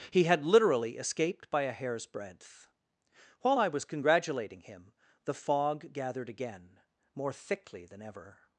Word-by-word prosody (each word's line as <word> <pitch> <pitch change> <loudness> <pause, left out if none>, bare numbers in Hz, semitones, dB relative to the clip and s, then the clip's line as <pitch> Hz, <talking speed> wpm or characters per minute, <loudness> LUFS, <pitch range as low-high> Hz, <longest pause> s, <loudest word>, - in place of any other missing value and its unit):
He 180 -2 +5
had 170 -3 +4
literally 160 - +5
escaped 165 +4 -2
by 150 -2 +1
a 135 - -2
hairs 120 -2 -6
breadth. 100 -6 -15 0.7
While 260 +1 +4
I 215 -4 +4
was 145 -5 -4
congratulating 155 - +1
him, 100 +1 -20 0.3
the 145 - -3
fog 145 +1 -1
gathered 130 -3 -6
again 100 -7 -11 0.3
more 140 0 -4
thickly 160 - -8
than 100 +4 -19
ever. 110 -1 -17
140 Hz, 145 wpm, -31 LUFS, 115-160 Hz, 0.7 s, He